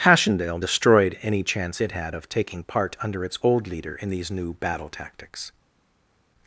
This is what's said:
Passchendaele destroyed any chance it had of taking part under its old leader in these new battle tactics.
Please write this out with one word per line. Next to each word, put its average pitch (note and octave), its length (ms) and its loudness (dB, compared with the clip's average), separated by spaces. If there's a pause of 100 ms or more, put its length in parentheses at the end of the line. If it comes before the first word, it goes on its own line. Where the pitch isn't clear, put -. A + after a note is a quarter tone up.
Passchendaele F2 580 4
destroyed F#2+ 680 6
any G#2 200 0
chance F2+ 380 -4
it A2 100 0
had E2 260 -6
of E2 140 -10
taking F#2+ 360 -4
part - 380 -2
under G2 220 -4
its F2+ 180 -6
old B2 240 4
leader D#2+ 360 -8
in G2+ 80 -4
these F2+ 200 -4
new F2 260 -4
battle D#2 340 -4
tactics. - 640 -14 (920)